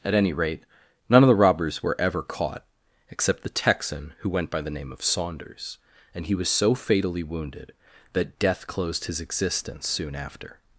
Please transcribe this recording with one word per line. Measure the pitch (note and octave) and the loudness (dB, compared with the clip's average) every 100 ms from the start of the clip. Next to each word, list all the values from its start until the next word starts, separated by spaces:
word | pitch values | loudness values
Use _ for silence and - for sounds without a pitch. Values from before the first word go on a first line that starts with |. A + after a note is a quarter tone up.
At | G2 | 4
any | G#2 G2 | 4 4
rate, | D#2 D#2+ D#2+ _ _ _ _ _ | 2 -2 -2 _ _ _ _ _
none | B2 | 6
of | C3+ | 6
the | |
robbers | G2+ G2 E2 D#2+ - | 6 4 4 -2 -2
were | E2+ - | -4 -2
ever | F#2 D#2+ | -2 -2
caught, | - - D2 - _ _ _ _ _ | -8 -6 -6 -6 _ _ _ _ _
except | - - - | -4 -2 -2
the | - | -4
Texan, | - - - - D2 D2 - | 0 2 2 -2 -8 -10 -6
who | G2 | -2
went | F2+ E2+ | -2 -2
by | D#2+ | -4
the | D#2 | -4
name | D2 C#2 | -6 -8
of | - | -4
Saunders, | - - F2 D#2 - - - - _ _ _ | -2 0 -2 -6 -12 -14 -14 -16 _ _ _
and | F2 | -10
he | D#2+ | 0
was | F#2+ F2+ | 0 2
so | - G#2 | 4 4
fatally | B2+ - G2 F#2+ F2 | 4 4 2 4 -2
wounded | D#2 E2 D2+ - - _ _ - _ | -4 -4 -6 -8 -16 _ _ -20 _
that | F#2 D#2+ - | -2 -2 0
death | F#2+ F2+ - | 0 0 -4
closed | - E2+ E2+ - | -4 -2 -2 -4
his | E2+ | -6
existence | D#2+ - F#2 - - D2+ - | -6 -2 0 -2 -6 -8 -6
soon | - D2+ C#2 | -4 -4 -6
after. | C#2 - - - _ | -8 -10 -16 -16 _